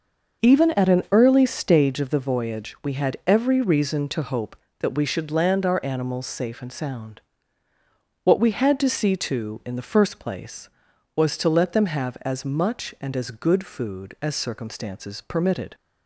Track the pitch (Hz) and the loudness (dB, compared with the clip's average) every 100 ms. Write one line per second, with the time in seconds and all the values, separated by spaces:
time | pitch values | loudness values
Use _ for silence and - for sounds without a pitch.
0 | _ _ _ _ 233 269 330 302 190 180 | _ _ _ _ 4 6 4 4 4 4
1 | - 214 254 269 254 - - 165 139 131 | 4 6 6 6 4 0 4 4 4 0
2 | 131 147 131 127 117 110 107 - 143 135 | -2 -2 0 -2 -2 -6 -10 -10 -8 -4
3 | 139 131 - 214 247 262 220 147 143 151 | -4 -2 2 2 4 0 2 2 2 -2
4 | 143 - 135 127 107 - _ _ 131 135 | -2 -4 -4 -4 -6 -12 _ _ -4 -2
5 | 147 - 156 156 175 196 185 185 135 131 | -2 -2 -2 0 0 0 0 -2 -2 -4
6 | 127 127 123 - 120 117 127 - 147 123 | -4 -6 -8 -8 -8 -8 -12 -8 -8 -8
7 | 110 107 _ _ _ _ _ _ _ _ | -12 -18 _ _ _ _ _ _ _ _
8 | _ _ - - 226 - 269 277 269 - | _ _ 2 4 4 2 0 2 0 0
9 | 202 190 - 127 107 110 - 123 - 214 | 0 0 -2 -4 -4 -8 -8 -8 0 2
10 | 202 - - 92 110 - - _ _ _ | 2 0 -10 -10 -12 -18 -20 _ _ _
11 | _ - 156 - 170 160 180 220 196 151 | _ 0 0 0 0 2 2 0 0 -2
12 | 127 - 131 131 139 143 190 254 - - | -6 -6 -6 -6 -4 -2 -2 -4 -12 -10
13 | 135 131 123 113 160 190 185 - 113 95 | -6 -6 -6 -4 0 0 -2 -8 -8 -8
14 | 98 - 151 - - 110 110 - 110 92 | -12 -8 -6 -6 -8 -8 -10 -8 -10 -8
15 | 101 101 _ 165 185 180 90 - _ _ | -12 -14 _ -2 0 -2 -6 -14 _ _